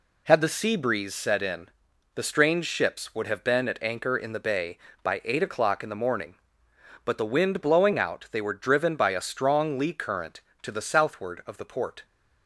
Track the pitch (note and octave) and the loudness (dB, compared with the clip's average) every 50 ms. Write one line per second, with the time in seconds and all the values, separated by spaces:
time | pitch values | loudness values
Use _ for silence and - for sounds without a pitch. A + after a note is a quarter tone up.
0 | _ _ _ _ _ - D#3+ D#3+ D#3 D#3 - - - A3 A3+ F#3 B2+ A#2+ A2 G#2 | _ _ _ _ _ 6 6 6 6 -2 -2 -2 0 0 0 0 0 0 0 0
1 | G2 G2 - - - A#2 G#2 G2 G2 F#2+ F2 E2 E2+ - _ _ _ _ _ _ | -2 -6 -8 -6 0 0 0 0 0 -2 -4 -6 -10 -18 _ _ _ _ _ _
2 | _ _ _ - A#2 - - D3+ D3 D#3 E3 F3 D#3+ - - - B2+ F#2+ - - | _ _ _ -6 -6 -2 4 4 4 4 4 0 -2 -4 0 0 0 0 0 -4
3 | - - _ A2 G#2+ G2+ G#2+ F#2+ _ B2 B2 B2+ B2+ A#2 - - - A2 A#2 A#2 | -12 -8 _ -6 -2 -2 -4 -2 _ 2 2 2 2 -2 -4 -4 -6 -6 -6 -4
4 | - C3 B2+ - - A2+ A2 G#2+ - A2 G#2 F#2 F2 E2+ F2+ _ - - - _ | -4 -2 -2 -2 -4 -6 -8 -4 -2 -2 0 0 -2 -6 -10 _ -20 -20 -20 _
5 | _ F#2 F#2+ - - A2 A#2+ D#3 F#3+ G3 - - A#2 G2+ G2 - - A2 G#2 G#2 | _ -2 -2 -2 -2 -2 0 0 -2 -2 0 0 2 2 2 0 -4 -10 -6 -2
6 | A#2 B2+ B2 G2+ E2 D#2 F#2+ _ _ _ _ _ _ _ _ _ - - - - | -2 -2 -2 -2 -6 -10 -14 _ _ _ _ _ _ _ _ _ -20 -20 -20 -6
7 | _ - A#2 - A2+ G#2+ A#2+ D3+ F#3 F#3+ F#3+ F#3 - D3 D#3+ E3+ F#3+ G#3 G3+ C3 | _ -4 -2 -2 -2 0 2 2 2 2 0 -2 2 4 6 6 6 4 4 2
8 | G2 E2+ - - - - - A2+ G#2 G#2 G2+ G2+ - B2+ C#3 D3+ D#3 E3+ D#3+ C3+ | 0 -2 -4 -10 -14 -8 -6 -4 -4 -4 -6 -4 2 2 2 4 4 0 2 2
9 | A2 G2 F#2+ F2+ - - - - C3+ C3+ D3 D3 D#3 D#3 C#3+ B2+ C#3 E3 - - | 2 2 2 0 -4 -6 -4 0 2 2 4 4 2 0 0 -2 -2 -2 -4 -6
10 | - - G#2 F2+ E2 D#2+ _ - _ _ _ _ - - G#2 G#2+ - - - D#3+ | -6 -4 -4 -4 -6 -8 _ -18 _ _ _ _ -12 -8 -8 -6 -6 2 2 2
11 | D#3 D3 - - - F2+ F2 - - - - - C3+ - - C3+ A2+ - - - | 2 2 -2 -8 -10 -10 -10 -10 -14 -16 -14 -14 -14 -8 -4 -4 -4 -4 -6 -14
12 | - _ _ _ _ _ _ _ _ | -20 _ _ _ _ _ _ _ _